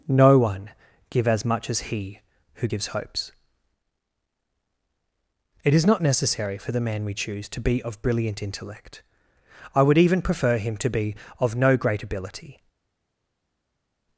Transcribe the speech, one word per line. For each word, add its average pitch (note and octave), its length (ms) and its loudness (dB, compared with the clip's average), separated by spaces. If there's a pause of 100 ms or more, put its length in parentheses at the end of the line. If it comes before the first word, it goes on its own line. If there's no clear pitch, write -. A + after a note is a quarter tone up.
No C3+ 300 6
one G#2 340 -2 (380)
give A#2 180 0
as A2 180 0
much A#2 240 -2
as A#2 120 -4
he G2+ 380 -8 (360)
who - 120 -4
gives G#2 240 -4
hopes. - 440 -10 (2250)
It C#3+ 100 4
is D#3+ 100 4
not G#3 160 4
necessary A#2+ 560 -2
for - 160 -8
the A#2+ 80 -2
man G#2+ 240 -4
we G2+ 100 -4
choose G2+ 340 -8
to - 120 -8
be B2 220 0
of A#2 200 -10
brilliant A2+ 400 -2
intellect. G2+ 600 -12 (720)
I C3+ 80 6
would D3 160 6
even F3+ 240 4
prefer B2 360 0
him A2 200 -4
to A#2+ 120 -2
be G#2+ 260 -4 (240)
of A#2 160 0
no C3 200 4
great G#2+ 280 -2
ability. G2 580 -12 (1600)